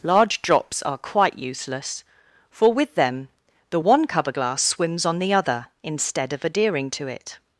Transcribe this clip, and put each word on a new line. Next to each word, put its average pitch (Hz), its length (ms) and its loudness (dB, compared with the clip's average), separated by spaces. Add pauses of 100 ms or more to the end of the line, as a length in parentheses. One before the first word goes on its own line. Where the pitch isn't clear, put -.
Large 196 380 4
drops - 400 0
are 139 160 -4
quite - 400 0
useless, 131 640 -10 (460)
for 226 240 4
with 285 220 0
them, 131 340 0 (400)
the 170 100 0
one 240 300 4
cover 143 240 0
glass 131 320 -2
swims 170 460 -2
on 165 100 0
the 190 160 0
other, 127 340 0 (140)
instead 147 520 -4
of 139 100 -8
adhering 165 480 0
to 139 160 -8
it. - 300 -14 (220)